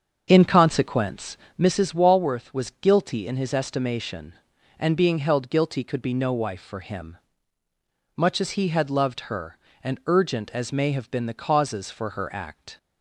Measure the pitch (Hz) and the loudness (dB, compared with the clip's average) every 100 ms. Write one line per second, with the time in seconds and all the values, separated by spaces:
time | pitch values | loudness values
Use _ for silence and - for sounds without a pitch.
0 | _ _ - 180 175 185 165 - 127 123 | _ _ 6 8 8 6 6 2 0 0
1 | 101 - - - - - 160 - 190 165 | -2 -6 -16 -18 -18 0 0 2 -2 4
2 | 180 185 165 123 - 135 123 _ 190 202 | 4 4 2 -4 -6 -8 -8 _ 2 2
3 | - 113 98 127 131 135 131 139 127 117 | 2 -6 -4 -4 -2 -2 -2 -4 -2 -4
4 | - 85 78 - _ _ _ _ 160 160 | -6 -12 -14 -20 _ _ _ _ -2 2
5 | 175 165 147 147 127 156 160 - 120 135 | 2 2 2 0 2 0 0 -4 -4 -4
6 | 127 127 131 123 107 92 - 98 - 98 | -4 -2 -2 -2 -4 -8 -12 -14 -10 -12
7 | 80 85 _ _ _ _ _ _ _ _ | -12 -18 _ _ _ _ _ _ _ _
8 | _ - 175 - 190 - 185 165 143 139 | _ -2 -2 0 -6 -2 0 0 0 0
9 | 139 123 - 104 82 _ _ _ 127 131 | -2 -4 -8 -8 -8 _ _ _ -8 -6
10 | - 180 185 117 104 123 120 139 143 139 | 2 2 2 -4 -4 -8 -4 -2 -2 -2
11 | 117 127 117 117 - 151 147 107 95 - | -4 -6 -6 -8 0 0 0 -6 -10 -8
12 | 107 98 92 101 82 - - - _ _ | -8 -6 -8 -8 -12 -16 -20 -20 _ _